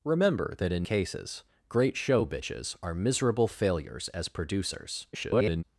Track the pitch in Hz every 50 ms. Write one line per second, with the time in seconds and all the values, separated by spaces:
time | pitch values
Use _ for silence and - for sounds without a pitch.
0 | _ 147 160 170 190 202 156 92 82 - - - 95 90 90 87 87 - 107 104
1 | 92 - - - 50 - - - _ _ _ _ _ _ - 117 131 135 - -
2 | - - 131 113 92 73 73 65 - - - 57 57 - - _ - 85 82 87
3 | 95 123 131 - 135 123 110 120 113 110 - - 107 98 90 80 73 - 58 60
4 | - - - 87 82 - _ - 85 - 101 98 92 - - - - - - -
5 | - _ - - - - - 78 101 - 82 82 82 _ _